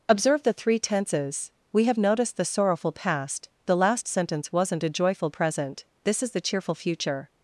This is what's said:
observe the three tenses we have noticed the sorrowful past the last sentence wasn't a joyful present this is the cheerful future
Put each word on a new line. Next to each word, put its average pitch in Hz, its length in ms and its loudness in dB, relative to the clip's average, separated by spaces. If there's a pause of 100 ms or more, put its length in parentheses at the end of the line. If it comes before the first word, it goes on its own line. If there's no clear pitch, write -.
observe 254 340 4
the 226 100 2
three 226 260 0
tenses 165 720 -4 (200)
we 220 140 4
have 240 120 2
noticed 220 400 2
the 180 80 0
sorrowful 180 460 0
past 147 580 -4 (160)
the 180 120 4
last 190 300 2
sentence 165 440 -2
wasn't 175 320 0
a 165 60 0
joyful 180 400 0
present 147 580 -4 (180)
this 214 180 0
is 247 100 -4
the 175 100 -2
cheerful 180 320 -4
future 151 560 -4 (140)